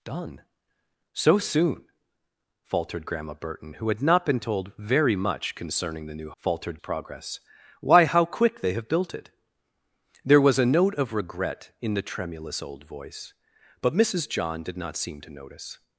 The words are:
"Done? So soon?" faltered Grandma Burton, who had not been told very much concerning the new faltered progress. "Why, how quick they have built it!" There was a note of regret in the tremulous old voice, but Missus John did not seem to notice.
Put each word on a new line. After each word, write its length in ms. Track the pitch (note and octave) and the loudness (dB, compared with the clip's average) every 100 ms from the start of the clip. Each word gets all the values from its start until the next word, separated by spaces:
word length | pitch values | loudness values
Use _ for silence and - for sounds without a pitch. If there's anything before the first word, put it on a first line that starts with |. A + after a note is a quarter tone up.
"Done? 380 | - D3 C#3+ C2+ _ _ _ _ _ _ _ | -6 -8 -8 -12 _ _ _ _ _ _ _
So 240 | - D3 G3+ | 2 6 6
soon?" 480 | - D3+ E3+ D#2 - _ _ _ _ _ _ _ | 4 2 2 0 -10 _ _ _ _ _ _ _
faltered 420 | _ F2+ D#2+ F2 | _ -2 -2 -8
Grandma 300 | D2+ D#2+ D#2 | -6 -6 -6
Burton, 400 | D2+ D#2+ D#2 D#2 | -8 -10 -10 -12
who 140 | - A2+ | -6 -4
had 120 | G#2 | 0
not 240 | D3 F3 | 2 2
been 140 | - B2+ | 2 0
told 340 | - G2+ F#2+ | 0 -2 -4
very 400 | - G#2 C#3 D3 | -10 0 2 4
much 380 | F#2+ G2 D2+ - | 2 0 -2 -6
concerning 540 | - E2+ - F2 D#2+ D#2 | -8 -6 -4 -4 -6 -8
the 80 | |
new 160 | D#2 D#2 - | -10 -10 -4
faltered 420 | F#2+ E2+ - D#2 | -2 -2 -6 -10
progress. 640 | - D#2+ D2+ C#2 - - _ - - _ | -6 -8 -6 -14 -12 -14 _ -20 -20 _
"Why, 240 | C3 E3+ | 6 6
how 200 | D#3 F3 | 8 2
quick 380 | E3 - A3+ - | 0 2 0 2
they 120 | F#2 | -2
have 140 | G2 A2+ | -2 -2
built 260 | E3 F#3 | -2 -2
it!" 180 | - - _ _ _ _ _ _ _ _ _ | -8 -14 _ _ _ _ _ _ _ _ _
There 180 | C3 D3 | 6 8
was 160 | C#3 C3 | 8 6
a 80 | |
note 300 | B2 D#3 F#3+ | 4 4 2
of 180 | E3 B2+ | 0 -2
regret 580 | G#2+ F2 F#2 F2+ - - _ | -2 -4 -4 -4 -4 -14 _
in 140 | A2+ | -2
the 60 | G2+ | -2
tremulous 600 | - - F2 D#2+ D#2 - | -4 -6 -6 -6 -8 -8
old 240 | C#2+ C#2 | -10 -12
voice, 480 | D2+ D2 C#2+ - - _ _ _ _ _ | -12 -12 -12 -14 -18 _ _ _ _ _
but 120 | B2 | 0
Missus 320 | D#3+ A3+ F3+ | 4 2 0
John 380 | - - E2 D#2+ | -4 -4 -4 -4
did 140 | D#2+ F2+ | -6 -6
not 180 | E2 | -8
seem 240 | D2+ - D2 | -6 -8 -10
to 100 | D2 | -14
notice. 500 | C#2+ C#2 D#2 - - _ | -16 -16 -16 -16 -16 _